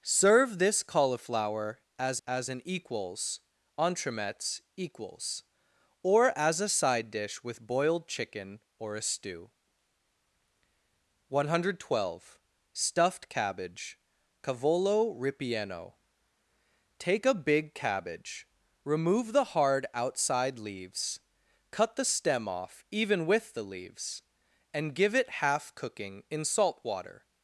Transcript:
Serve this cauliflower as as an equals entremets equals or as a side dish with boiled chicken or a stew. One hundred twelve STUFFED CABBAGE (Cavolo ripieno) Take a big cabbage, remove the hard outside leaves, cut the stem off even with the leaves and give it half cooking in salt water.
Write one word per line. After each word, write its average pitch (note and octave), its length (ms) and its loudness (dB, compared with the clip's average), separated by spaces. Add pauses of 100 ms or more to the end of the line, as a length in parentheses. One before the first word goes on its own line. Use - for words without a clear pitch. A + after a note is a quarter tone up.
Serve A3 540 6
this F#3+ 240 4
cauliflower A2+ 1000 0 (180)
as C3 280 -2
as B2+ 200 -2
an B2+ 160 -8
equals A2+ 760 -6 (400)
entremets B2 800 -2 (180)
equals - 640 -8 (640)
or A3+ 340 6
as D#3+ 240 2
a G#3 80 -2
side A#2 400 2
dish G#2 340 -6
with A#2 220 -10
boiled D3 420 0
chicken G2+ 540 -8 (160)
or G#2+ 180 -6
a G#2+ 60 -6
stew. F2+ 480 -6 (1800)
One C#3+ 180 2
hundred F3 320 0
twelve F#2+ 580 -4 (360)
STUFFED - 560 0
CABBAGE F#2+ 720 -4 (440)
(Cavolo F3+ 760 2
ripieno) G#2+ 760 -4 (1040)
Take G#3 260 0
a C4 80 6
big D3+ 400 2
cabbage, F#2 760 -4 (360)
remove F3 480 0
the C4 240 2
hard C3+ 400 4
outside B2+ 640 0
leaves, F#2+ 640 -8 (500)
cut A3+ 240 2
the C4+ 100 0
stem B2 420 0
off F2+ 440 -8
even G3+ 340 0
with G#3+ 300 2
the A2+ 80 -6
leaves F#2 580 -10 (500)
and D3+ 220 -4
give G3+ 220 2
it - 260 0
half C#3+ 320 0
cooking G2+ 560 -10
in D#3 160 -4
salt - 380 2
water. F#2+ 420 -8 (180)